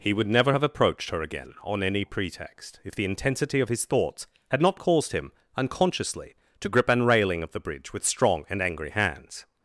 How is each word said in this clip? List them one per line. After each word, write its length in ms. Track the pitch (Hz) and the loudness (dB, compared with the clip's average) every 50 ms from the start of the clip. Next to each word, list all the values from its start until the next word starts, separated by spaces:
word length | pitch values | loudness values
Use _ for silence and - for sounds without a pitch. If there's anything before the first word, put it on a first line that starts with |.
He 120 | - 104 104 | 0 0 0
would 140 | 104 110 | 0 0
never 260 | 101 110 120 123 139 | 4 4 4 4 4
have 120 | 135 139 147 | 2 2 0
approached 460 | 143 - - 123 98 76 - - - | -2 2 2 2 2 2 -2 -8 -6
her 120 | - 82 | -6 -6
again, 340 | 80 78 - 71 65 - - - | -6 -6 -8 -12 -12 -14 -20 -14
on 220 | - 87 104 101 98 | -8 -6 -4 -2 -2
any 220 | 95 98 101 98 | 0 0 -2 -4
pretext, 760 | _ - 104 98 85 - - 80 - _ - - - - - _ | _ -4 -6 -6 -6 -8 -12 -16 -16 _ -20 -20 -20 -20 -16 _
if 100 | 98 - | -12 -6
the 100 | - 101 | -4 -4
intensity 540 | 95 98 - - 139 135 - 147 127 - 139 | -4 -4 -2 -2 -4 -2 -2 -4 -2 0 -2
of 80 | 127 110 | 0 0
his 160 | 120 110 - | -2 -4 -2
thoughts 440 | _ 139 123 90 73 - - - _ _ _ _ _ | _ 0 0 0 0 -4 -12 -18 _ _ _ _ _
had 100 | - 135 | 0 2
not 160 | 165 190 190 - | 2 2 2 0
caused 320 | - 185 170 156 - - | 0 2 2 2 2 -2
him, 220 | - 82 71 67 _ _ _ _ _ | -6 -6 -6 -8 _ _ _ _ _
unconsciously, 800 | - 135 131 - - 185 185 - - - - - 85 73 - _ _ _ _ _ _ | -4 -4 -4 2 2 2 2 2 -4 -6 -6 -6 -10 -12 -16 _ _ _ _ _ _
to 80 | - | -8
grip 220 | 104 98 123 120 - | 2 2 4 4 6
an 140 | 120 123 120 | 2 4 6
railing 380 | 120 120 110 101 95 87 85 | 6 6 6 4 2 0 -2
of 120 | 82 - - | -4 -6 -8
the 80 | 87 | -10
bridge 320 | - 85 76 67 - - - | -8 -8 -10 -10 -12 -12 -10
with 100 | 104 - | -4 -4
strong 400 | - - - 131 107 90 78 73 - | -4 0 2 2 2 2 0 -2 -6
and 120 | 95 98 | -4 -2
angry 280 | 92 90 82 76 78 73 | -2 -2 -4 -4 -10 -6
hands. 560 | - 107 104 90 73 64 - _ - - - _ _ _ | -2 0 0 0 -2 -6 -16 _ -18 -18 -18 _ _ _